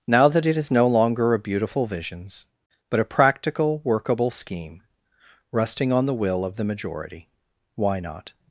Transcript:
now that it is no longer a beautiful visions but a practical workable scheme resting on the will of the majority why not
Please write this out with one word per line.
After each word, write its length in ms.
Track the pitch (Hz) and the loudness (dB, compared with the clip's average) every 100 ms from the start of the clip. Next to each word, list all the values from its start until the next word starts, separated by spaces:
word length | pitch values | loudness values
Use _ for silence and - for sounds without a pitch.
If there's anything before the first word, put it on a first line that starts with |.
| - | 4
now 200 | 120 143 | 6 6
that 180 | 165 | 6
it 120 | 160 160 | 2 0
is 140 | 147 | 2
no 160 | 123 123 | 4 4
longer 460 | 117 117 117 117 | 4 2 2 0
a 60 | 113 | 0
beautiful 460 | 101 101 104 143 | 0 -2 -2 -4
visions 600 | 113 90 - 87 92 - - _ _ _ _ | -4 -6 -8 -12 -10 -10 -10 _ _ _ _
but 100 | 110 | -2
a 60 | |
practical 760 | 110 - 135 - - - 156 151 | 0 4 2 2 -6 -2 -2 -2
workable 480 | 143 110 - 117 123 | -2 -2 -2 -2 -2
scheme 520 | - - 87 80 82 _ _ _ _ _ _ _ | -4 -8 -10 -10 -16 _ _ _ _ _ _ _
resting 400 | 113 113 - 131 | -4 -2 -2 0
on 120 | 127 | 0
the 80 | 135 | 0
will 300 | 123 98 92 | -2 -2 -2
of 120 | 92 | -4
the 80 | 104 | -4
majority 680 | 107 104 95 78 80 82 _ _ _ _ _ | -6 -6 -8 -10 -12 -14 _ _ _ _ _
why 240 | - 101 98 | -4 -2 -2
not 340 | 85 78 - _ _ | -6 -12 -18 _ _